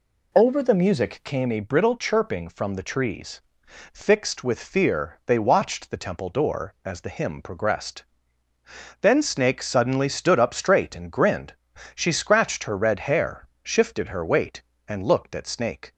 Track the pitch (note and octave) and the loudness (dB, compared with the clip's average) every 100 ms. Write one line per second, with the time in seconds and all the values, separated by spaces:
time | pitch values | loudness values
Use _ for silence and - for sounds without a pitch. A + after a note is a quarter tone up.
0 | _ _ _ F#3+ B3 C#4+ B3+ F#3+ F#3 D#3 | _ _ _ 4 6 4 2 4 4 2
1 | G2+ - - C3+ B2+ A2 G2+ C#3 A3+ A#3+ | 0 -4 -6 -2 -2 -4 0 2 2 0
2 | - A3 A3 F#2 E2+ - G#2 F#2+ - C3+ | 0 0 0 -6 -6 -6 -6 -4 -6 -4
3 | B2+ D2 - - _ _ _ - - - | -4 -6 -12 -18 _ _ _ -20 -20 -8
4 | - G#3 - - B2 A2+ - F#3+ D#3 E2 | 2 2 2 -6 -4 -4 -4 0 0 0
5 | D#2+ - - A#2+ G#2+ F3+ - - - G2+ | -6 -10 0 0 4 2 2 -10 -10 -10
6 | - F2 F#2+ A#2+ C3+ D#2 F2 _ F#2+ F#2+ | -8 -8 -6 -2 -2 -4 -10 _ -12 -10
7 | G#2 - C3+ C#2+ - F2 G#2+ F#2+ - - | -12 -8 -8 -8 -14 -4 -2 -2 -6 -16
8 | _ _ _ _ _ _ _ - - - | _ _ _ _ _ _ _ -20 -20 2
9 | F#3+ C#4 D4 - B2+ C3 - B2+ B2 C3 | 4 4 2 0 0 0 0 2 2 0
10 | C#3 - E3 D#3+ A#2+ - - F#3 D#2+ - | 0 0 2 4 4 0 2 2 2 -10
11 | F2 A#2+ G3 D#2+ C2+ _ _ - - - | -10 0 0 0 -8 _ _ -20 -20 -4
12 | F3+ - - G#3+ G#3 - - G2+ A2 - | -2 -2 2 2 2 -4 -6 0 0 0
13 | - D#3 E2+ - - _ - - A3+ - | 0 -2 -2 -8 -20 _ -2 0 2 -2
14 | F2 F#2+ E2 C#3 G2 - _ _ - G2+ | -6 -6 0 0 0 -10 _ _ -10 -6
15 | G#2 D#3+ - D#2 - - A2+ D2 - | 0 0 0 -10 -10 -6 -6 -6 -16